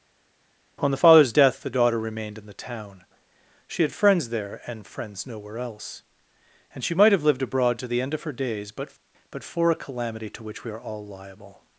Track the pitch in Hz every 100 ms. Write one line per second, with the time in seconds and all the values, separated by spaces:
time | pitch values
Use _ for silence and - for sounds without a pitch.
0 | _ _ _ _ _ _ _ - 143 135
1 | 165 160 131 131 139 - 135 127 120 113
2 | 110 110 107 104 104 98 - 98 104 95
3 | _ _ _ _ _ _ _ - 156 -
4 | 202 185 120 113 101 107 - 113 - -
5 | 110 101 127 110 104 113 123 107 - -
6 | _ _ _ _ _ _ _ 135 - 165
7 | 214 190 151 127 123 131 123 117 120 120
8 | 135 147 160 127 131 107 104 - 147 _
9 | _ _ _ 139 - 170 170 165 - 123
10 | 120 110 107 - 107 107 120 107 123 107
11 | 104 95 98 98 101 98 _